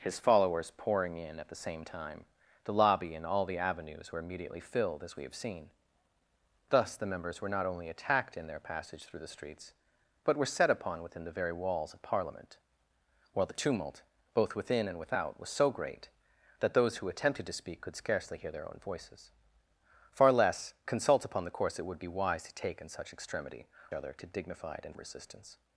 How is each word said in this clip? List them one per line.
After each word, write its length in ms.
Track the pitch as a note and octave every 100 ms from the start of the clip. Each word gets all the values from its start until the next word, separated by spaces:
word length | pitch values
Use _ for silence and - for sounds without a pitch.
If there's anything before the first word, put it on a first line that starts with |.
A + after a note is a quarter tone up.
His 180 | G2 -
followers 520 | - A2 F#2+ E2 D#2+
pouring 400 | - - G2+ F2+
in 240 | E2 D#2+ D#2
at 100 | -
the 60 |
same 300 | E2 - D#2+
time, 400 | D#2+ F2 D2+ D2+ - _ _ _
the 80 | -
lobby 400 | G#2 G#2+ F#2+ F2
and 100 | D#2+
all 220 | E2 G2
the 140 | F#2+ F2+
avenues 520 | F#2 E2+ D#2 D#2 -
were 60 | E2
immediately 420 | E2+ F2+ D#2+ E2+
filled, 440 | - B2+ G2+ D2+
as 120 | E2+
we 60 | -
have 140 | C2+
seen. 320 | - A#2+ F2 D2+ _ _ _ _ _ _ _ _ _ _
Thus 260 | C3+ G#2+
the 100 | -
members 340 | G2+ F2+ E2+ E2+
were 140 | G2+
not 140 | G2 F#2
only 200 | F2 E2
attacked 480 | - - C3+ A#2+
in 120 | - D#2+
their 120 | D2+
passage 440 | - D#2+ - D#2
through 160 | - D#2
the 80 | D#2
streets, 460 | - D2 D2+ - _ _ _ _ _
but 140 | - D3
were 180 | C3+
set 160 | - E3
upon 320 | - G2 E2+
within 200 | E2+ F2
the 140 | E2 F2+
very 160 | F2
walls 400 | E2+ F#2+ E2+ D#2
of 80 | -
Parliament; 560 | - G#2 E2 - - - _ _ _ _ _ _ _
while 120 | -
the 160 | F#2 -
tumult, 400 | D3+ A2+ D2 - _ _ _
both 220 | - G#2+
within 320 | G#2 - A#2+ G2+
and 100 | E2+
without, 420 | E2 G#2 D#2 -
was 120 | -
so 180 | - C#3+
great, 400 | A2+ C#2+ - - _ _ _ _ _
that 120 | G#2+
those 240 | B2 A#2+ -
who 120 | F#2
attempted 360 | - - F#2+ F#2
to 60 |
speak 280 | - - E2
could 160 | - -
scarcely 400 | - G2 - E2+
hear 160 | E2+
their 140 | D#2 -
own 120 | -
voices: 500 | - F2 - - - _ _ _ _ _ _ - _
far 180 | - C3+
less, 440 | B2 G2 - - _ -
consult 400 | A#2 - C#3
upon 180 | - G2+
the 100 | F2+
course 240 | - F#2 -
it 80 | F2+
would 140 | E2+
be 80 | F2+
wise 360 | F2+ F#2+ E2+
to 120 | -
take 240 | - F#2+ E2
in 80 | D#2
such 240 | - -
extremity, 540 | - - E2 C#2 A#1+ - - -
other 220 | D#2 C#2
to 120 | C2 F2+
dignified 600 | F#2+ F2+ - D#2+ D2+ -
and 100 |
resistance. 640 | D#2 - - - - - - _